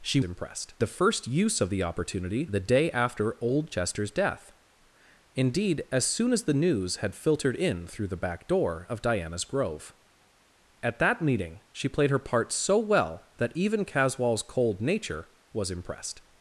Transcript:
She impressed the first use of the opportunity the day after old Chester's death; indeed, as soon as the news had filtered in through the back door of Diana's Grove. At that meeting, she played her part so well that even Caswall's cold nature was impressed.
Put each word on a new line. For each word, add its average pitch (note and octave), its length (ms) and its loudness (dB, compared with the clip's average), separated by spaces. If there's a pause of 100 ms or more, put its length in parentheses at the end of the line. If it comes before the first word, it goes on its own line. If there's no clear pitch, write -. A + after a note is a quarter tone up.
She - 220 2
impressed - 580 -8
the A2+ 60 2
first - 400 0
use F3+ 340 0
of F#2+ 100 2
the F#2+ 120 0
opportunity F#2 640 -2
the G2+ 160 -2
day B2+ 300 4
after A#2+ 520 0
old C#3 280 0
Chester's F#2 400 -2
death; - 420 -2 (800)
indeed, C#3 580 2
as C3 140 2
soon A#3 260 0
as C#3+ 140 2
the D3+ 80 2
news C#3 440 2
had G2+ 180 -4
filtered C#3+ 420 2
in G2 300 0
through G2+ 220 -4
the F2 120 -4
back F2+ 260 -4
door G2 440 0
of A#2 100 -4
Diana's F2 440 -2
Grove. G2 500 -4 (880)
At A#2 160 -2
that F#3+ 240 2
meeting, F#2+ 380 0 (120)
she - 160 -4
played C#3+ 220 2
her C#3 80 2
part A#2 340 0
so - 260 2
well E3 480 0 (120)
that A#2+ 180 -2
even G#3 300 0
Caswall's B2 560 2
cold A2 400 0
nature B2 440 -2 (280)
was G2 160 -2
impressed. - 500 -8 (200)